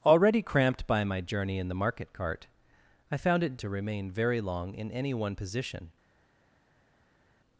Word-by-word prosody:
Already 205 Hz, +9 st, +8 dB
cramped 130 Hz, -8 st, +2 dB
by 110 Hz, -3 st, +3 dB
my 95 Hz, -2 st, -2 dB
journey 95 Hz, +1 st, -2 dB
in 90 Hz, -, -4 dB
the 90 Hz, -, -4 dB
market 100 Hz, +5 st, -2 dB
cart, -, -, -5 dB, 0.6 s
I -, -, 0 dB
found 175 Hz, +4 st, +3 dB
it 150 Hz, -6 st, -1 dB
to 105 Hz, -3 st, -6 dB
remain 100 Hz, -1 st, -4 dB
very 115 Hz, +4 st, +1 dB
long 90 Hz, 0 st, -5 dB
in 110 Hz, -1 st, -8 dB
any 130 Hz, +3 st, -2 dB
one 105 Hz, -4 st, -2 dB
position. 100 Hz, -4 st, -6 dB
110 Hz, 160 wpm, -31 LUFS, 95-130 Hz, 0.6 s, Already